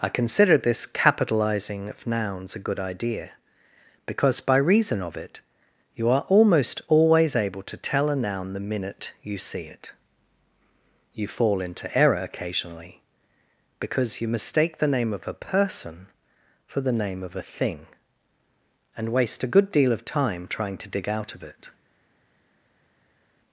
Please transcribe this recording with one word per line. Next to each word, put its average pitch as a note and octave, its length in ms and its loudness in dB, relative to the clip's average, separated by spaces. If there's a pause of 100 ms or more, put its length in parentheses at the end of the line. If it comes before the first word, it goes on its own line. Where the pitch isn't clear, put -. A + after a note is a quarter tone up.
I G2 60 -2
consider D#3+ 480 4
this A#2+ 300 0
capitalizing G#2+ 1000 0
of - 200 -10
nouns G2+ 480 -4
a - 40 -8
good G2 200 -4
idea, F#2+ 520 -6 (760)
because - 340 0
by C3 160 4
reason D#3+ 420 2
of F2 160 -6
it E2 260 -10 (520)
you A2+ 160 0
are C3 200 2
almost F#3+ 580 6
always D#3+ 480 6
able G2 280 0
to - 140 -10
tell D3 340 0
a D3 40 0
noun G2 380 -2
the G2 60 -6
minute G2+ 540 -6 (100)
you G2+ 160 -6
see F#2 240 -4
it. - 300 -16 (1200)
You G#2+ 120 -4
fall G#2 340 0
into F2+ 360 -4
error B2 260 4
occasionally, F2+ 840 -10 (760)
because A2+ 420 -2
you A2+ 60 -2
mistake A#2 520 0
the D3 100 2
name A#2+ 240 0
of G2+ 160 -6
a - 40 -6
person F#2+ 720 -2 (600)
for - 140 -4
the C3 120 0
name G2 300 -2
of F#2 140 -8
a F2+ 60 -6
thing, E2 440 -4 (1120)
and A2+ 160 -4
waste B2+ 320 0
a B2 80 -6
good G3 180 4
deal C3 220 4
of G#2 100 -2
time F#2+ 460 -2
trying G2 300 -4
to G#2 100 -10
dig F#2+ 180 -4
out G#2+ 280 -4
of F2 80 -16
it. - 260 -16 (1800)